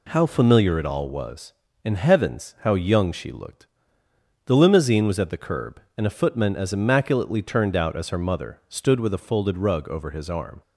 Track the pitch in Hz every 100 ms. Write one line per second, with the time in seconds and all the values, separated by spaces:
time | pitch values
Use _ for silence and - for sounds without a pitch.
0 | - 160 165 - 120 117 95 82 73 69
1 | 69 69 60 - - _ _ _ 110 101
2 | 131 185 87 58 - _ 110 98 90 110
3 | 92 - - 60 50 _ _ _ _ _
4 | _ _ _ _ - 131 175 196 127 107
5 | 107 98 87 85 - 76 57 - _ -
6 | 104 - 170 117 104 98 95 101 107 135
7 | - 131 87 107 - 120 104 90 82 -
8 | 85 87 90 85 58 - _ - 139 131
9 | 110 92 - 110 101 90 101 82 - 80
10 | 76 76 76 85 65 71 _